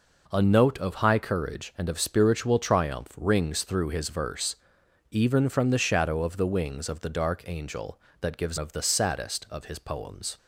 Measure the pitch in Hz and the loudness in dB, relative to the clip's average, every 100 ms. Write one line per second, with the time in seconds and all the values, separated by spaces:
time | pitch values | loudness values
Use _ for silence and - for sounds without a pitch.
0 | _ _ _ 98 98 107 131 - 95 - | _ _ _ 2 6 8 6 2 -6 2
1 | 110 110 - 92 73 - - - 85 80 | 4 4 0 -4 -2 -8 -10 -6 -4 -2
2 | - 107 107 113 120 120 - 98 78 64 | 0 4 4 4 2 0 4 2 2 -6
3 | 62 - 90 104 80 - - 95 78 78 | -10 -4 2 2 2 -4 -2 -2 0 -2
4 | 76 82 67 - - - _ _ _ _ | -4 -4 -6 -4 -6 -8 _ _ _ _
5 | _ 107 120 135 135 135 127 127 - 90 | _ 0 2 4 2 2 2 2 2 2
6 | 82 80 82 90 92 95 76 67 - 80 | 2 0 -2 0 0 0 -2 -6 -8 -8
7 | 80 80 80 87 - 85 73 62 53 - | -6 -2 -2 -2 -6 -8 -8 -10 -10 -14
8 | _ _ 85 80 85 82 76 87 - - | _ _ -8 -4 -6 -4 -6 -4 -2 0
9 | 101 71 58 - - - - 78 - 67 | 0 -2 -6 -8 -8 -12 -10 -12 -8 -8
10 | 50 50 - - | -8 -10 -12 -10